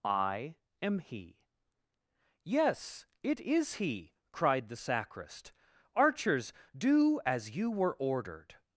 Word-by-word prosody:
"I 100 +9 -1 0.3
am 200 +1 0
he." 105 - -13 1.0
"Yes, 310 +5 0 0.2
it 300 - 0
is 310 +1 +1
he!" 110 - -4 0.2
cried 130 -4 +2
the 120 - -10
sacrist. - - -5 0.4
"Archers, - - +3 0.2
do 295 - +5
as 125 -1 -1
you 225 +4 -1
were 185 -4 +1
ordered!" 120 - -4
135 Hz, 110 wpm, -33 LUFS, -, 1.0 s, do